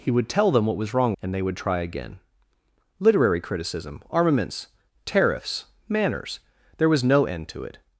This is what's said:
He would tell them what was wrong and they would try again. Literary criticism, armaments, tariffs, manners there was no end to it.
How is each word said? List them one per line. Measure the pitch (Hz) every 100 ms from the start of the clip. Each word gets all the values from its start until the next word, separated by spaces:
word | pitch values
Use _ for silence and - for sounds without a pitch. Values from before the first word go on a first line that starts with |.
He | -
would | 120 117
tell | 185 214
them | 127
what | 107 90
was | 107
wrong | 127 123 98
and | 95
they | 95
would | 95 90
try | - 90
again. | 87 82 58 92 _ _ _ _ _ _ _ _
Literary | 196 208 113 92
criticism, | - 90 80 85 73 73 -
armaments, | 156 170 135 87 - - _ _ _ -
tariffs, | 202 131 67 - - - _ -
manners | 214 196 92 - - _ _ _ -
there | 160
was | 151
no | 127 143
end | 98 85 80
to | -
it. | 62 - _